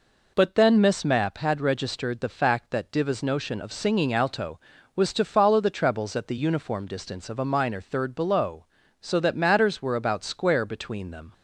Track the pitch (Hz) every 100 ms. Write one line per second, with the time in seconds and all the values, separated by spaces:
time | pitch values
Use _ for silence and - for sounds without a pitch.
0 | _ _ _ - 185 - 220 226 202 190
1 | 151 123 101 - 156 147 139 131 131 -
2 | 123 120 120 - 131 120 _ 117 - 151
3 | 143 127 135 143 - 107 107 - 208 214
4 | 139 117 131 - 85 80 _ - _ -
5 | 190 - 208 214 202 220 202 - 147 110
6 | 107 120 - 120 156 160 - 107 98 95
7 | - 92 - 113 135 139 127 98 - 135
8 | 131 127 170 196 101 80 _ _ _ _
9 | - 175 165 - 170 208 214 - 131 120
10 | 117 104 - - 185 143 107 - - 107
11 | 92 82 80 _